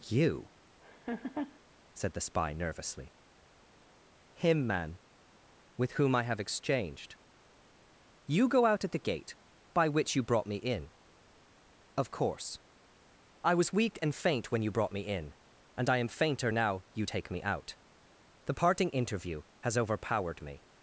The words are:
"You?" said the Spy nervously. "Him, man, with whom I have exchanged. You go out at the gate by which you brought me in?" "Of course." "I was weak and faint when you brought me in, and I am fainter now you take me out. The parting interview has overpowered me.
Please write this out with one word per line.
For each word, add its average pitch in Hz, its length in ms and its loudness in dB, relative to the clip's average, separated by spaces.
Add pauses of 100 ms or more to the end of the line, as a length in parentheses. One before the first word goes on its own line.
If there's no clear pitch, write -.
"You?" 117 400 2 (1400)
said - 220 -4
the 87 80 -6
Spy 80 320 -2
nervously. 78 600 -6 (1200)
"Him, 160 340 2
man, 90 340 -2 (760)
with 127 160 0
whom 135 240 4
I 120 60 2
have 117 180 -2
exchanged. 101 760 -4 (1080)
You 202 220 4
go 247 160 6
out 214 220 2
at 175 60 -4
the - 140 -4
gate - 300 -4 (380)
by 165 160 4
which 147 260 2
you 131 80 2
brought 117 220 2
me 104 100 -2
in?" 98 340 -2 (1080)
"Of 135 120 -2
course." - 500 -4 (840)
"I 170 100 4
was 175 200 2
weak 220 280 2
and 151 140 0
faint 139 360 0
when 113 100 2
you 107 100 0
brought 104 220 0
me 101 100 -4
in, 85 320 -4 (420)
and 127 140 0
I 127 80 4
am 120 100 0
fainter 135 440 0
now 107 420 0
you 107 140 -2
take - 280 -4
me 90 120 -4
out. 95 340 -6 (680)
The 135 80 -2
parting 180 340 2
interview 95 540 -4 (200)
has 117 140 0
overpowered 104 640 0
me. 71 220 -12 (200)